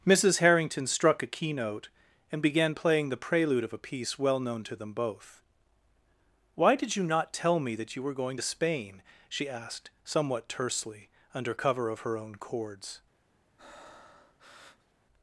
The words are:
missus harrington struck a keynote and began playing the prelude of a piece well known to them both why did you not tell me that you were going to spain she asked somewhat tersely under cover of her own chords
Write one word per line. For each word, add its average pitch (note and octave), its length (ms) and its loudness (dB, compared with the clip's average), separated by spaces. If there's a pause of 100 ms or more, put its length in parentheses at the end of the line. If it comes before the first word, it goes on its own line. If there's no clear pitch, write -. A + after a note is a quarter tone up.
missus F#3 360 6
harrington E3 480 4
struck - 340 4
a C3 60 -4
keynote A#2+ 600 -4 (420)
and D#3 100 -4
began D#3 320 4
playing D#3 360 2
the B2 140 -6
prelude D3+ 400 2
of A2 80 -6
a A2 60 -10
piece - 400 -8
well C3+ 220 2
known A#2 240 -4
to A#2 120 -8
them G#2+ 180 -12
both A2+ 500 -6 (1120)
why F#3+ 200 6
did C4+ 200 -4
you G3 80 0
not D#3+ 300 0
tell E3+ 260 2
me B2 160 -2
that G#2+ 200 -8
you C3+ 60 -6
were C#3 140 -4
going C3 240 -4
to - 180 -6
spain A2+ 480 -4 (260)
she C#3+ 200 -6
asked A#2 420 -12 (140)
somewhat C3+ 440 -2
tersely A2 640 -6 (240)
under A#2+ 180 -4
cover B2 360 0
of A2 120 -6
her A2+ 160 -4
own A2 200 -10
chords G#2+ 640 -10 (2250)